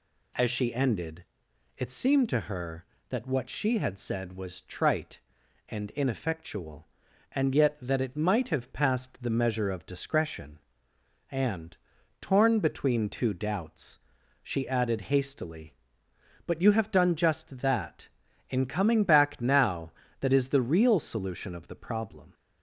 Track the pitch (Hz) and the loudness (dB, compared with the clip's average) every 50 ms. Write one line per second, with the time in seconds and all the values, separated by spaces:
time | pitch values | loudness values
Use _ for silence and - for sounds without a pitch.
0 | _ _ _ _ _ _ _ - 123 120 - - 131 117 - 120 135 135 113 90 | _ _ _ _ _ _ _ 0 0 0 0 0 -2 -2 0 0 0 0 0 0
1 | 85 80 80 87 - _ _ _ _ _ _ _ _ _ _ - 127 - - - | -2 -8 -10 -14 -18 _ _ _ _ _ _ _ _ _ _ -8 -8 -6 -6 -2
2 | - 262 294 285 254 - 135 113 92 - 101 90 87 82 82 82 - _ _ _ | 0 2 4 4 2 2 0 -2 -2 -2 -4 -4 -4 -6 -8 -12 -14 _ _ _
3 | _ _ - 117 113 127 131 131 117 - - - - 214 247 208 156 107 98 - | _ _ -6 -6 -4 -2 -2 -2 -2 -4 -8 -4 -2 0 0 0 -2 -2 -4 -6
4 | - - 110 95 95 90 92 92 95 90 - - _ _ - - 160 151 120 85 | -6 -6 -4 -4 -4 -8 -8 -8 -8 -8 -8 -12 _ _ -4 0 2 2 2 0
5 | - _ - - _ _ _ _ _ _ _ _ _ - 117 107 104 101 - 143 | -4 _ -20 -20 _ _ _ _ _ _ _ _ _ -8 -6 -6 -6 -6 -4 -2
6 | 139 131 107 - - 160 160 - _ - - 95 82 82 76 73 - _ _ _ | -2 -2 -2 -2 -4 -6 -6 -6 _ -8 -8 -8 -8 -8 -12 -14 -18 _ _ _
7 | _ _ _ _ _ _ - 139 135 135 131 143 151 147 - _ 127 123 135 131 | _ _ _ _ _ _ -4 -2 0 2 4 4 4 4 2 _ -4 -2 0 0
8 | 135 127 - 151 156 175 202 247 247 - 170 131 - _ - - 147 135 127 123 | -2 -4 -2 -2 0 2 2 0 0 0 -2 -4 -4 _ -2 0 2 2 2 0
9 | - - - - 120 120 113 117 120 120 107 110 104 98 95 87 - - 90 - | -4 -8 -14 -6 -4 -2 0 2 2 0 0 0 -2 -2 -2 -4 -8 -12 -10 -10
10 | - - - 156 156 - - - 80 73 73 - _ _ _ _ _ _ _ _ | -6 -2 -2 -2 -2 -2 -6 -12 -12 -14 -16 -20 _ _ _ _ _ _ _ _
11 | _ _ _ _ _ _ 139 135 135 120 98 85 80 82 - _ _ _ _ _ | _ _ _ _ _ _ -4 -2 -2 -2 -2 -4 -8 -12 -16 _ _ _ _ _
12 | _ _ _ _ - - 190 202 220 226 226 220 175 151 151 - - 135 123 113 | _ _ _ _ -4 2 4 4 4 4 4 2 2 0 -2 0 0 0 2 2
13 | 107 104 - - 127 110 98 85 107 104 104 95 80 78 _ - - - - _ | 0 -2 -2 0 0 -2 0 -2 -2 -2 -2 -4 -6 -10 _ -16 -16 -16 -18 _
14 | _ _ _ _ _ _ _ _ _ - - 139 131 - 131 127 123 117 117 101 | _ _ _ _ _ _ _ _ _ -4 -4 -4 -2 0 0 0 2 2 0 -2
15 | 92 - 139 143 135 - - - 98 82 82 80 78 80 _ _ _ _ _ _ | 0 0 2 2 2 0 -6 -8 -10 -8 -8 -12 -14 -14 _ _ _ _ _ _
16 | _ _ _ _ _ _ _ _ _ - 165 151 175 208 202 220 208 - - 185 | _ _ _ _ _ _ _ _ _ -4 -2 4 6 6 6 6 0 2 2 4
17 | 180 180 170 - 175 165 151 - - - 131 127 - 135 131 104 82 - - - | 4 4 2 4 2 2 2 0 -6 -12 -10 -2 2 2 2 2 0 -6 -12 -18
18 | - - _ _ _ _ _ _ _ _ 131 127 131 131 - 170 202 220 233 220 | -20 -20 _ _ _ _ _ _ _ _ -2 0 0 0 0 2 2 4 4 4
19 | 196 - 160 147 143 - - - 117 123 139 143 127 104 90 82 82 - _ - | 4 6 6 6 6 4 0 -4 0 2 4 4 4 2 0 -4 -8 -12 _ -20
20 | - _ _ _ - 131 135 135 127 131 - 135 120 117 151 190 233 254 220 165 | -20 _ _ _ 2 4 4 4 4 4 2 2 2 4 2 4 4 4 4 2
21 | - - - 107 95 95 87 - - 98 87 85 78 - 90 - - - 117 113 | 0 -2 -4 -4 -4 -4 -6 -6 -8 -8 -8 -8 -10 -12 -14 -14 -8 -6 -4 -4
22 | 113 104 78 76 76 78 - _ _ _ _ _ | -4 -6 -10 -18 -20 -20 -20 _ _ _ _ _